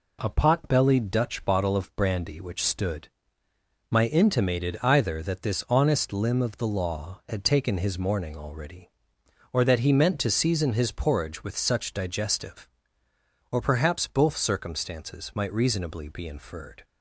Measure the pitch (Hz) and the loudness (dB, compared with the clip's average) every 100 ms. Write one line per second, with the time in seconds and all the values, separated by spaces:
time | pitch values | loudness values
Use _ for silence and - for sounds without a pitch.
0 | _ _ 110 - 151 165 - 131 135 131 | _ _ -2 4 4 2 2 4 6 4
1 | 104 107 120 - - 95 98 98 90 - | 2 -2 -2 -4 0 2 2 0 -2 0
2 | 95 90 82 80 90 87 - - 95 78 | 0 0 -4 -8 -10 -4 -4 -2 -4 -4
3 | - _ _ _ _ _ _ _ _ 110 | -10 _ _ _ _ _ _ _ _ 2
4 | 117 156 202 131 95 87 87 85 123 143 | 4 4 4 4 0 0 -2 -2 2 2
5 | 95 80 90 90 107 98 - 123 147 147 | 2 -4 -4 -4 -2 -4 0 2 4 2
6 | - 98 113 123 120 - 113 101 87 78 | -2 -2 0 0 -2 -2 -2 0 -2 -4
7 | 82 95 - 104 - 143 127 95 101 87 | -8 -12 -8 -6 0 0 2 0 -2 -2
8 | 92 101 82 76 76 80 67 90 - _ | 0 -2 -4 -8 -10 -10 -12 -14 -20 _
9 | _ _ _ _ _ 127 123 120 135 139 | _ _ _ _ _ 2 4 4 4 4
10 | 160 - 117 - 165 160 147 107 120 - | 4 2 -2 0 0 2 0 2 0 0
11 | 156 113 80 - - - - 120 - - | 0 0 -2 -8 -10 -6 -2 -2 -4 -6
12 | 95 95 104 - - - - _ _ _ | -4 -4 -4 -4 -6 -14 -20 _ _ _
13 | _ _ _ _ _ 123 - 123 160 180 | _ _ _ _ _ -2 2 2 2 0
14 | - 131 156 - - 98 87 80 - 82 | -2 2 2 0 -2 -2 -4 -8 -8 -10
15 | - 90 - 104 101 107 123 104 85 85 | -12 -14 -8 -4 -4 0 0 0 -4 -8
16 | 76 - 82 73 - 85 71 - - _ | -10 -10 -10 -10 -12 -14 -14 -20 -20 _